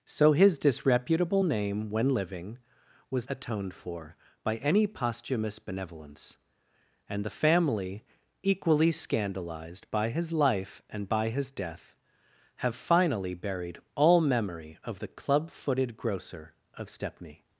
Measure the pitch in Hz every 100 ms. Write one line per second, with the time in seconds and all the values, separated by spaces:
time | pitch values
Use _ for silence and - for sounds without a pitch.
0 | - - 151 147 196 160 147 127 135 123
1 | 127 160 170 196 185 110 101 101 107 107
2 | 131 120 90 90 92 123 _ _ _ _
3 | _ 131 - 131 - 107 98 - 87 85
4 | 78 - _ _ 113 110 143 190 208 -
5 | 120 113 - 120 107 - - 95 90 80
6 | 76 73 - - _ _ _ _ _ _
7 | _ 104 104 - 151 170 160 110 92 101
8 | _ _ _ _ 196 190 165 151 165 160
9 | - 120 101 95 85 80 80 90 - 107
10 | 113 135 165 160 143 101 95 - _ 107
11 | 101 110 113 123 131 - 87 82 - _
12 | _ _ _ _ _ - 123 113 - 175
13 | 180 110 92 90 101 92 87 - _ -
14 | 156 175 156 123 101 82 78 78 - 104
15 | 107 - - 143 165 - - 127 131 113
16 | 120 98 - 85 78 _ _ - 107 -
17 | 95 - 82 76 _